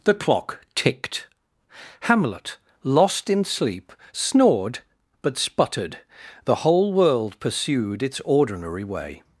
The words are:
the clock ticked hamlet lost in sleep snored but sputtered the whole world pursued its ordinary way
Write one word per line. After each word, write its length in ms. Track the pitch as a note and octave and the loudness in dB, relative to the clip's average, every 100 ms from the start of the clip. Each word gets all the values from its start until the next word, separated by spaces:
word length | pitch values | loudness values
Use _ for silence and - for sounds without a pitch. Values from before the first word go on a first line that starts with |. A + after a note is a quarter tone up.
the 120 | - | 2
clock 500 | G#3 - G2+ - - _ | 0 2 0 0 -14 _
ticked 540 | - C3+ B2+ - - - _ _ _ _ - - - | -2 -2 -2 -10 -12 -14 _ _ _ _ -20 -20 -10
hamlet 560 | - A#3 C#3 F2 - - _ _ | 0 2 2 -4 -14 -16 _ _
lost 460 | C3+ C#3 G3 - - | 0 4 4 0 -2
in 140 | G3 | -2
sleep 500 | F#3+ - B2+ F#2 - - - | 0 -2 -4 -4 -14 -20 -16
snored 680 | - - C4 B3 A2+ G2 B2 _ _ _ _ | -8 0 4 6 4 -2 -8 _ _ _ _
but 160 | D3 B2+ | -6 -4
sputtered 640 | - - D3+ - F2+ - _ - - - | -4 0 0 0 -8 -10 _ -20 -20 -8
the 100 | - | -2
whole 360 | A#2+ D#3 F3 G3+ | 0 2 2 2
world 480 | F#3+ E3+ B2 A2 - | 2 2 2 -2 -6
pursued 640 | C3 - - C3+ G#2 G2+ | -6 -4 -2 -2 -2 -4
its 180 | C3+ - | -6 -6
ordinary 600 | - C#3+ C#3 F#2+ E2+ F2+ | 0 2 2 -2 -8 -8
way 380 | G2+ F#2 D2+ D2 _ _ | -8 -8 -10 -14 _ _